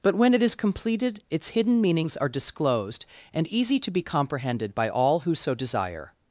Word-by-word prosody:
But 195 -1 +3
when 245 +4 +6
it 245 - +4
is 235 -2 +3
completed 225 +2 -2
its 160 0 -4
hidden 230 +1 +3
meanings 165 -6 +1
are 140 - 0
disclosed 120 -5 -2 0.3
and 160 +1 -1
easy 250 +7 +2
to 240 -5 -3
be 180 -1 0
comprehended 130 -9 -2
by 110 +1 0
all 135 +8 +3
who 170 -1 0
so 145 -2 -2
desire. 95 -10 -5
160 Hz, 190 wpm, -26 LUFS, -, 0.3 s, when